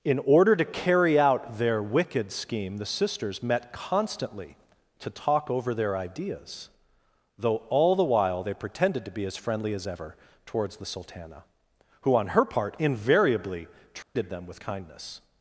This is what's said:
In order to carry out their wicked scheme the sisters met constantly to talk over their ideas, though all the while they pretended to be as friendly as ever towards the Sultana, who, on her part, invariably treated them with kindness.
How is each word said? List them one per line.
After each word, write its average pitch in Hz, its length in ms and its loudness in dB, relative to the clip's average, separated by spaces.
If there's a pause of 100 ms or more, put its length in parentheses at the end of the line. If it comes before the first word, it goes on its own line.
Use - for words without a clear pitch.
In 135 160 2
order 180 360 8
to 175 100 0
carry 180 540 4
out 127 400 2
their 117 240 2
wicked 110 480 -2
scheme 101 460 -6
the 104 80 -6
sisters - 580 -4
met 120 280 -2
constantly 110 840 -6 (440)
to - 120 -10
talk 147 400 0
over 123 240 -2
their 107 200 0
ideas, 92 760 -8 (680)
though 110 200 0 (120)
all 160 260 4
the 185 80 2
while 95 400 2
they 101 120 -4
pretended 170 500 -2
to 101 80 -12
be 98 140 -4
as 92 100 -6
friendly 107 380 -4
as 95 120 -8
ever 87 300 -10 (300)
towards 104 320 -4
the 98 80 -12
Sultana, 85 580 -14 (580)
who, 131 140 4
on 104 120 2
her 214 180 4
part, 104 320 -2
invariably 113 920 2 (260)
treated - 360 -6
them 87 160 -8
with 87 160 -16
kindness. - 600 -12 (200)